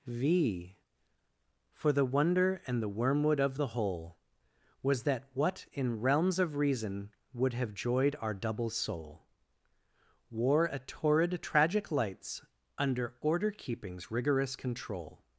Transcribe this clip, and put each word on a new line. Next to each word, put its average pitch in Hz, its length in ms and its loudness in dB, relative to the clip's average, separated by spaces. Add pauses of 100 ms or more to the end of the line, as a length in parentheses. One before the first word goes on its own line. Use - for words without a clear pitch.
V 120 680 0 (920)
For - 200 0
the 139 140 4
wonder 175 600 2
and 123 160 0
the 107 80 -2
wormwood 139 500 2
of 135 200 0
the 139 100 0
whole 95 480 -4 (680)
Was 131 200 0
that 131 220 0 (100)
what 160 400 -2
in 120 260 -2
realms 160 400 2
of 160 160 0
reason 107 540 -2 (240)
would 123 180 0
have 113 220 -4
joyed 127 480 0
our 110 120 -2
double 110 360 -2
soul 80 560 -6 (1040)
Wore 131 360 2
a 151 120 -4
torrid 165 640 0
tragic 170 500 2
lights 113 540 -4 (320)
Under 127 420 -2
order 175 320 0
keeping's 92 580 -8
rigorous 131 460 0
control. 92 680 -6 (160)